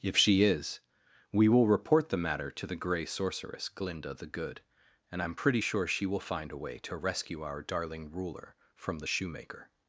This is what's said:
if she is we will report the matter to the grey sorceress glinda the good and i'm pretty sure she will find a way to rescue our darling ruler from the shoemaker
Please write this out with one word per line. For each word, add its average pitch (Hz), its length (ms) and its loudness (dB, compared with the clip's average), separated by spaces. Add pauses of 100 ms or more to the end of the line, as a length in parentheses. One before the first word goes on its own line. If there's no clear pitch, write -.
if 98 160 0
she 98 260 8
is 90 360 2 (520)
we 107 160 6
will 117 200 8
report 151 420 4
the - 80 2
matter 76 340 -2
to - 160 -8
the 92 80 -4
grey 85 300 -2
sorceress - 640 -4
glinda 80 440 -6
the - 120 -10
good 73 360 -8 (500)
and 90 100 -4
i'm 85 140 -4
pretty 123 280 2
sure 95 280 0
she - 180 -2
will 95 140 0
find 78 320 -6
a 73 60 -8
way 67 220 -8
to - 160 -8
rescue 82 460 -4
our 73 200 -6
darling 80 500 -6
ruler 87 440 -8 (200)
from 85 240 -6
the 73 80 -8
shoemaker - 640 -6 (200)